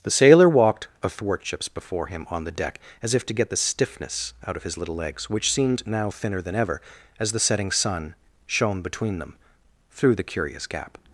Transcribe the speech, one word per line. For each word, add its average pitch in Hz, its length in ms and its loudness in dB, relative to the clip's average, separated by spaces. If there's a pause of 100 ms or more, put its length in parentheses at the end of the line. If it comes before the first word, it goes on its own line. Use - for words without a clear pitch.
The 110 80 -2
sailor 165 380 10
walked 117 380 4 (160)
athwartships - 680 -6
before - 360 -6
him 82 240 -10
on 82 120 -4
the 80 80 -6
deck 80 280 -6 (240)
as 113 100 -2
if 123 140 0
to 117 60 -6
get 110 180 -2
the - 80 -6
stiffness - 760 -4 (140)
out 92 80 -6
of - 80 -10
his 82 140 -8
little 85 180 -6
legs, 80 340 -8
which 107 220 -2
seemed 131 340 0
now 107 240 -2
thinner 98 300 -6
than 90 160 -6
ever, 92 240 -2 (400)
as 110 120 -2
the 113 80 -4
setting 101 320 0
sun 85 420 -4 (320)
shone 101 360 -2
between 95 360 -4
them 69 160 -10 (600)
through 127 220 4
the 90 80 -6
curious 73 420 -6
gap. - 320 -10 (160)